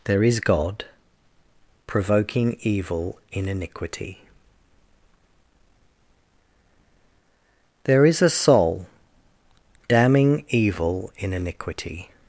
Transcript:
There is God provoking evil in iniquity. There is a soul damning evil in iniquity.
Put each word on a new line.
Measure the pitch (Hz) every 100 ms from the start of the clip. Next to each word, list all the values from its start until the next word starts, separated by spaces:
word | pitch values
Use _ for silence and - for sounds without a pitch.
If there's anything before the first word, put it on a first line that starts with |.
There | - 98
is | 113 117
God | - 82 82 104 - _ _ _ _ _ _ _ _ _ -
provoking | 107 98 104 104 123 120 -
evil | 113 101 90 85 87 - _
in | 98 95
iniquity. | 95 85 - 85 - - 92 _ _ _ _ _ _ _ _ _ _ _ _ _ _ _ _ _ _ _ _ _ _ _ _ _ _ _ _ _ _ _ _ _ _ _ _
There | - 135 151
is | 165
a | 175
soul | - - 120 85 92 90 _ _ _ _ _ _ _ _ _ -
damning | 117 123 139 139 143 -
evil | 120 107 85 82 92 - -
in | 98
iniquity. | 92 87 - - 82 - 82 - _